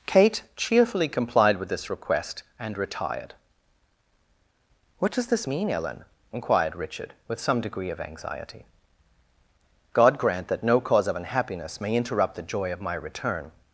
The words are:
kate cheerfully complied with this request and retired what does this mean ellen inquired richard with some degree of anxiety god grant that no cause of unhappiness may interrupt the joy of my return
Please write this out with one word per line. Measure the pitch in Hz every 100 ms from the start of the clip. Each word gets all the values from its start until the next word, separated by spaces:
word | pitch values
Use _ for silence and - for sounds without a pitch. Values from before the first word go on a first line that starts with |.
kate | - 190 214 220 -
cheerfully | - - 233 233 190 156
complied | - 120 120 107 95
with | 92
this | 92 -
request | 95 - 76 - - _ -
and | 110 98
retired | 98 - 76 62 - - _ _ _ _ _ _ _ _ _ _ _ _ _ _ _ _
what | 202
does | - 233
this | 226 -
mean | 143 202
ellen | 92 80 58 - _ _
inquired | 120 - 101 80 85
richard | 78 - - - -
with | 117
some | - 123
degree | 104 - 92
of | 80
anxiety | 78 78 - 71 - - - _ _ _ _ _ _ _ _ _ _ _ _
god | - 120 139
grant | 113 90 87
that | 92
no | 113 123
cause | 123 110 101
of | 87
unhappiness | 90 127 120 90 78 -
may | 104 117
interrupt | 120 107 95 -
the |
joy | 80 107 92
of | 87
my | 92
return | 87 76 - 123 87 73 _ _